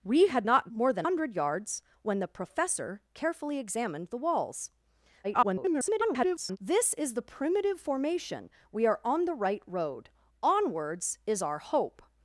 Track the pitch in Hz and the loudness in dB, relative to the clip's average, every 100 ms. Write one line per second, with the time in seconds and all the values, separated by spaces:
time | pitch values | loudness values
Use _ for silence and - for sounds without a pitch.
0 | 185 285 381 254 208 254 - 220 254 - | 2 4 6 4 4 2 2 0 2 2
1 | 349 359 311 180 147 160 208 - _ _ | 0 0 0 0 0 -2 -4 -10 _ _
2 | 214 196 185 - 180 - 339 - 123 202 | -2 -2 -2 -6 -6 -2 0 -2 -6 -10
3 | _ - 320 330 294 285 214 226 233 151 | _ -4 -4 -2 -4 -4 -4 -4 -4 -4
4 | 180 240 311 285 139 - - _ _ _ | -6 -4 0 0 -2 -6 -14 _ _ _
5 | _ _ 196 208 - 185 381 302 311 427 | _ _ -2 2 2 2 2 0 0 0
6 | 453 254 370 349 - 190 196 392 480 - | 2 2 0 0 -6 -8 0 2 2 0
7 | 294 233 - - 285 403 403 370 - 269 | -4 -4 -8 -4 0 2 0 -2 -2 0
8 | 285 349 - 131 90 _ _ 214 226 202 | 0 -2 -4 -10 -10 _ _ 2 2 2
9 | 233 311 349 294 196 202 - 180 156 120 | 0 0 0 0 0 -2 -4 -2 -2 -4
10 | - _ _ _ 277 392 381 160 151 175 | -14 _ _ _ 2 4 2 -2 -4 -4
11 | - - - 208 165 151 - 302 180 - | -6 -6 -4 -2 -2 -4 0 0 0 -6
12 | - _ | -20 _